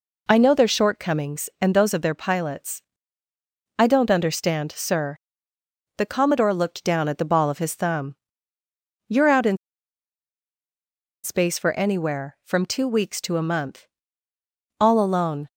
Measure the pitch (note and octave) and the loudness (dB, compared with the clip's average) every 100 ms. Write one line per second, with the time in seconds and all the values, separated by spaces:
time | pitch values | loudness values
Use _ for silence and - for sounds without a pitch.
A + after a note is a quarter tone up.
0 | _ _ - A3+ B3+ C#4 A3+ - G#3 G3+ | _ _ 2 4 6 4 2 2 0 0
1 | - D3+ C#3+ D3 - _ F#3+ F#3+ G#3+ F3 | -4 -4 -4 -10 -12 _ 2 2 2 0
2 | D#3+ D3+ - F#3 D#3+ C#3 - - _ _ | -4 -4 -4 -4 -4 -8 -12 -16 _ _
3 | _ _ _ _ _ _ _ - A#3 C4+ | _ _ _ _ _ _ _ 0 2 4
4 | A#3 F#3 E3 - F3 D#3+ D3+ - - E3+ | 2 2 0 -2 -4 -4 -6 -10 -4 -4
5 | C#3+ D3 _ _ _ _ _ _ _ - | -4 -10 _ _ _ _ _ _ _ -6
6 | G#3 - C#4 C#4 G#3 F#3 E3+ - - E3 | -6 0 2 2 2 0 -4 -4 -2 -2
7 | D3+ C#3+ D#3 E3 D3+ C#3+ D#3+ - F3 D#3+ | -2 -4 0 2 2 -2 -6 -4 -4 -4
8 | C#3 - _ _ _ _ _ _ _ _ | -8 -14 _ _ _ _ _ _ _ _
9 | _ A3 D4+ C4+ A3+ F#3+ _ _ _ _ | _ 2 4 4 2 -2 _ _ _ _
10 | _ _ _ _ _ _ _ _ _ _ | _ _ _ _ _ _ _ _ _ _
11 | _ _ - - F3 - E3+ - G3+ F#3+ | _ _ -6 -2 -2 0 -2 -2 -2 0
12 | D#3+ C#3+ C#3 _ _ F3+ F#3 - C4 A3+ | -2 -4 -10 _ _ -2 -2 -2 0 -2
13 | F#3+ - - E3+ D#3+ E3+ C#3+ - _ _ | -2 -8 -4 -4 -2 -4 -6 -12 _ _
14 | _ _ _ _ _ _ _ _ A3 A3+ | _ _ _ _ _ _ _ _ 4 4
15 | G3 F3+ E3+ D3 D3 | 2 0 0 -4 -8